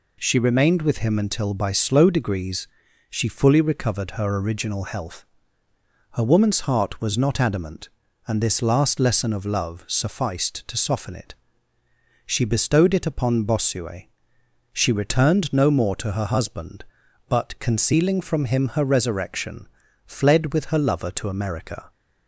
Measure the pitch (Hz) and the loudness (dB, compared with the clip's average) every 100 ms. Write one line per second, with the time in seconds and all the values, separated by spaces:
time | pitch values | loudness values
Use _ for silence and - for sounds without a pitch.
0 | _ _ - 127 120 123 151 180 151 - | _ _ -2 0 2 2 2 2 0 0
1 | 107 107 104 - 101 98 101 95 - 135 | -2 -2 -2 -2 -2 -2 0 2 4 6
2 | 180 165 113 98 92 92 - _ _ _ | 6 4 -2 -4 -2 -4 -6 _ _ _
3 | _ - 117 - 139 151 156 151 117 98 | _ -6 -6 4 4 6 2 -2 -4 -4
4 | 92 - 101 101 101 110 110 101 95 104 | -6 -4 -4 -2 -4 -4 -4 -6 -6 -8
5 | 85 - _ _ _ _ _ _ _ _ | -10 -16 _ _ _ _ _ _ _ _
6 | _ - 117 170 220 - - 123 98 - | _ -4 2 4 4 2 2 0 0 -2
7 | 110 101 139 - 123 98 78 78 - _ | -4 0 0 0 -2 -2 -8 -14 -20 _
8 | _ _ - 110 113 - 117 123 143 - | _ _ -4 -2 2 2 2 2 2 2
9 | 127 - 117 104 101 104 82 87 - - | 2 2 0 -4 -4 -4 -4 -10 -2 0
10 | 113 - 120 92 - - - 120 - 143 | 0 -2 -4 -2 -4 -4 -6 0 2 0
11 | - 87 - - _ _ _ _ _ _ | -4 -14 -16 -20 _ _ _ _ _ _
12 | _ _ - - 117 113 - 147 175 185 | _ _ -8 -4 0 2 4 4 4 2
13 | 160 - 123 117 104 110 - 92 82 85 | -2 -2 0 0 0 2 2 0 -10 -14
14 | - _ _ _ _ _ _ - - 104 | -20 _ _ _ _ _ _ -2 0 0
15 | 101 131 139 196 156 135 143 143 107 95 | 0 2 4 2 0 2 2 2 0 -2
16 | 110 98 104 113 120 - 80 98 - _ | -4 -4 -2 0 0 -4 -12 -16 -20 _
17 | _ _ _ 123 - - - 113 - 156 | _ _ _ -2 -2 -6 -2 2 4 4
18 | 185 190 - 151 127 131 131 - 135 135 | 2 -2 -2 -4 0 -2 0 -2 0 2
19 | 120 98 92 - - 82 - _ _ _ | 0 -2 -6 -8 -10 -12 -18 _ _ _
20 | - - 139 160 156 120 - 156 139 82 | -16 0 2 4 2 -4 -2 -2 0 -2
21 | 90 - 104 95 98 82 - - - _ | -4 -6 -6 -4 -6 -6 -10 -14 -14 _
22 | _ _ | _ _